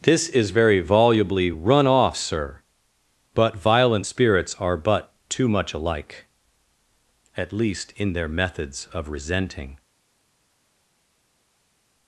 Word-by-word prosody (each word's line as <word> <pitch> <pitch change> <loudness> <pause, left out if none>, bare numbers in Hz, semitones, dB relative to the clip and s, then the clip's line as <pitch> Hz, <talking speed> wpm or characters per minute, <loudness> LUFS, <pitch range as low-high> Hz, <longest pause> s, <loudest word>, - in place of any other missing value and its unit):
This 165 0 +3
is 105 -3 +1
very 105 0 +4
volubly 100 -2 +3
run 125 - +3
off, 130 -1 +3
Sir! 75 -4 -5 0.7
But 115 -1 +2
violent 110 -1 +3
spirits 115 +3 +1
are 90 -2 -2
but 80 - -2 0.2
too 130 - 0
much 100 -6 -1
alike; 80 -1 -7 1.1
at - - -7
least 105 -4 -4
in 100 -3 -3
their 85 -1 -4
methods 80 -4 -5
of 80 -3 -9
resenting. 75 -1 -6
95 Hz, 110 wpm, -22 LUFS, 85-115 Hz, 1.1 s, very